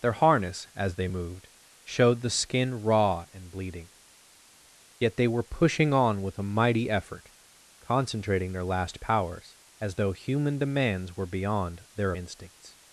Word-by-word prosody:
Their 120 -1 +2
harness, 100 - +3
as 95 -3 -3
they 95 0 -2
moved, 90 0 -8 0.3
showed 120 -1 +4
the 120 - -2
skin 125 +4 +1
raw 105 -6 +3
and 95 -2 -17
bleeding. 90 -3 -10 1.1
Yet 115 -2 +1
they 125 -1 +4
were 120 0 0
pushing 155 -3 +3
on 115 -7 +4
with 95 +1 -6
a 100 - -4
mighty 115 +3 +2
effort, 100 -4 -4 0.5
concentrating 105 -7 -1
their 90 -1 -5
last 90 -2 -3
powers, 100 -6 -2 0.2
as 105 -3 -4
though 100 -1 0
human 140 +9 -1
demands 125 -11 -1
were 95 - -4
beyond 95 -1 -3
their 100 -2 0
instincts. 90 0 -12
100 Hz, 150 wpm, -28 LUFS, 95-120 Hz, 1.1 s, showed